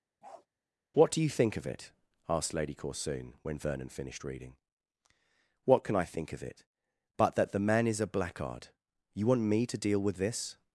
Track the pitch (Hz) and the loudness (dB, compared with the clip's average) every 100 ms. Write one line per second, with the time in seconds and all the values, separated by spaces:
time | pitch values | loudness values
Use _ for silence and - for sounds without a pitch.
0 | _ _ - - _ _ _ _ _ 139 | _ _ -20 -20 _ _ _ _ _ 6
1 | 156 - 156 - 113 - 71 - - _ | 6 6 0 2 2 2 -8 -10 -14 _
2 | _ _ - 82 - 82 76 71 73 67 | _ _ -2 -2 0 -4 -4 -6 -8 -6
3 | - 67 64 - 78 76 76 69 65 - | -6 -6 -8 -10 -8 -4 -4 -4 -8 -10
4 | 65 - 69 65 64 - _ _ _ _ | -10 -10 -10 -10 -14 -20 _ _ _ _
5 | _ _ _ _ _ _ - 127 - 101 | _ _ _ _ _ _ 4 4 6 0
6 | 82 85 78 71 65 - _ _ _ _ | 0 -4 -8 -10 -12 -14 _ _ _ _
7 | _ - 110 - 98 101 104 113 117 110 | _ 2 2 4 0 0 2 2 2 0
8 | 104 101 87 - 69 60 - _ _ _ | -2 -2 -4 -6 -8 -8 -16 _ _ _
9 | _ 98 107 127 107 107 120 110 104 101 | _ -2 2 2 4 2 0 -2 0 2
10 | 101 92 98 - - - _ | 0 0 -2 -2 -10 -14 _